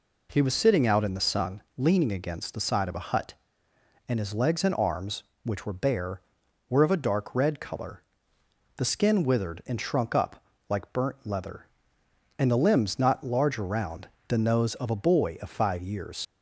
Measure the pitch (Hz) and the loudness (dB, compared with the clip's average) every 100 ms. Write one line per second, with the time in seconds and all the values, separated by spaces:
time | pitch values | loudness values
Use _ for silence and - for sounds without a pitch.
0 | _ _ _ 143 135 - 226 190 120 104 | _ _ _ 0 2 4 4 6 4 4
1 | 104 92 - 101 92 95 _ - 139 190 | 2 -2 -2 -2 -2 -6 _ -2 2 4
2 | 135 95 90 85 - - - 107 92 85 | 2 -2 -6 -8 -8 -8 -2 0 0 -4
3 | - - - - _ _ _ _ _ _ | -2 -2 -2 -18 _ _ _ _ _ _
4 | - 117 107 107 131 170 196 - 98 82 | -6 -4 -2 0 0 2 0 0 0 -2
5 | 98 - _ _ 120 101 - 92 135 107 | -6 -10 _ _ -6 -4 -6 -2 -2 0
6 | 90 95 _ _ _ _ _ 131 151 185 | -4 -8 _ _ _ _ _ 4 4 4
7 | 120 104 - 123 147 147 - - 90 - | 0 -2 -2 0 0 -2 -10 -8 -10 -12
8 | _ _ _ _ _ _ _ - - - | _ _ _ _ _ _ _ -6 -4 2
9 | 208 214 135 123 90 85 - 117 - 135 | 2 4 2 2 0 -8 -6 -6 -2 -2
10 | 113 139 - - _ _ _ 101 - 127 | 2 0 0 -6 _ _ _ -4 -2 -4
11 | 131 - 107 98 90 87 - _ _ _ | -4 -6 -6 -6 -6 -14 -18 _ _ _
12 | _ _ _ - 135 120 180 185 104 - | _ _ _ -2 2 4 4 4 0 2
13 | 127 - 131 120 143 110 92 110 90 80 | 0 0 -2 0 0 0 -4 -2 -4 -8
14 | - _ _ 117 113 117 117 - 117 107 | -14 _ _ 0 4 2 2 -2 -4 0
15 | 165 180 90 82 - - 104 90 92 101 | 2 4 2 -4 -12 -2 0 0 -4 -6
16 | 80 78 - _ | -8 -10 -12 _